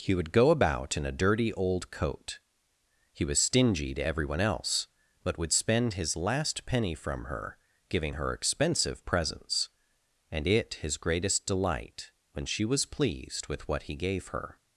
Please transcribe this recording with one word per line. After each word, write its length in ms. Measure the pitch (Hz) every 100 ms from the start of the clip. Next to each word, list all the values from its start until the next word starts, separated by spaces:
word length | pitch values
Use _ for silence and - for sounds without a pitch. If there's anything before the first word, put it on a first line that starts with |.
He 120 | -
would 160 | 90 82
go 180 | 113 135
about 480 | 160 90 65 67 -
in 80 |
a 60 | 69
dirty 420 | 69 92 110 113
old 380 | - 92 92 -
coat, 480 | - 78 - - - _ _ _ _ _ _ _
he 100 | -
was 140 | - 73
stingy 540 | - 127 123 78 69
to 100 | 67
everyone 380 | 69 78 69 76
else, 480 | 107 76 - - - _ _ _
but 120 | - -
would 160 | 82
spend 400 | - - 113 120
his 220 | 95 82 82
last 480 | 92 135 156 -
penny 300 | - 127 101
from 300 | 78 - 65
her, 340 | 60 57 - - _ _ _
giving 240 | 92 78
her 200 | 73 67
expensive 720 | 62 - - 156 160 - 64 -
presents, 640 | 87 80 - - - - _ _ _ _ _ _
and 160 | 80 76
it 300 | 107 - -
his 220 | 78 -
greatest 480 | 87 85 95 - -
delight 680 | 95 95 65 50 - - _ _
when 120 | - 69
she 180 | -
was 220 | 110 139 -
pleased 600 | - 135 67 - - -
with 200 | 73 -
what 160 | 73
he 120 | - 73
gave 320 | 90 95 -
her. 320 | - - - _